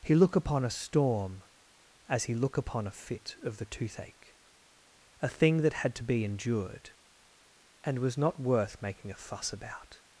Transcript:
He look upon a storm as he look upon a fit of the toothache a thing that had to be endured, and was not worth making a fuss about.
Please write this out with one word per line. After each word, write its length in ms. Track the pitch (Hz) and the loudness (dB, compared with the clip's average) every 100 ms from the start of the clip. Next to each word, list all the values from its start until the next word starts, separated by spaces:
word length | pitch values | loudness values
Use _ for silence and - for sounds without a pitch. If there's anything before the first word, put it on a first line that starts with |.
He 140 | - | 6
look 200 | 160 185 | 8 8
upon 300 | 185 - 143 | 6 2 0
a 40 | 123 | 0
storm 720 | - - 156 135 110 95 95 - - - - - - - | -4 0 2 4 2 -2 -8 -16 -20 -20 -20 -20 -20 -4
as 180 | 123 | -2
he 80 | - | -2
look 240 | 117 135 - | 0 0 -2
upon 300 | - 120 104 | -4 -4 -6
a 40 | |
fit 440 | - - 113 - - | -10 -10 -8 -8 -10
of 140 | - 107 | -10 -8
the 80 | |
toothache 680 | 104 - 113 - - - - - - - - - - - - - | -10 -6 -6 -8 -14 -18 -20 -20 -20 -20 -20 -20 -20 -20 -20 -6
a 80 | - | -6
thing 280 | - 160 160 | 4 4 6
that 160 | 151 | 2
had 200 | - 131 | 2 -2
to 80 | - | -2
be 220 | 120 120 | 0 0
endured, 680 | 104 101 117 113 92 - - - _ _ - _ - _ - _ | 0 -2 -2 -2 -2 -10 -18 -20 _ _ -20 _ -20 _ -20 _
and 160 | - 131 | -4 0
was 180 | 127 131 | 0 2
not 220 | 151 160 | 0 2
worth 420 | 127 120 101 - | 2 2 2 -4
making 300 | 101 95 101 | -8 -8 -12
a 40 | |
fuss 380 | - - 101 - | -14 -12 -8 -8
about. 480 | 98 - - - - - _ | -8 -12 -14 -16 -20 -20 _